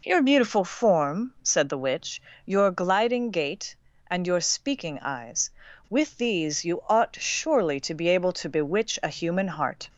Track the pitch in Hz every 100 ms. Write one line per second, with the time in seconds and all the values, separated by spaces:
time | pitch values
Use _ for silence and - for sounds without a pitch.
0 | - 359 269 285 226 214 180 - 226 170
1 | 143 170 254 - - 175 143 139 131 135
2 | - - - - - 196 202 180 180 190
3 | 233 247 240 180 143 196 - - _ _
4 | _ 180 180 180 - - - 277 165 143
5 | 139 131 117 - - - - - _ 240
6 | 311 - 240 185 156 147 170 175 - 220
7 | - - - - 311 285 170 139 - 160
8 | 170 180 180 175 156 156 147 196 226 -
9 | 160 - 170 180 196 156 131 - -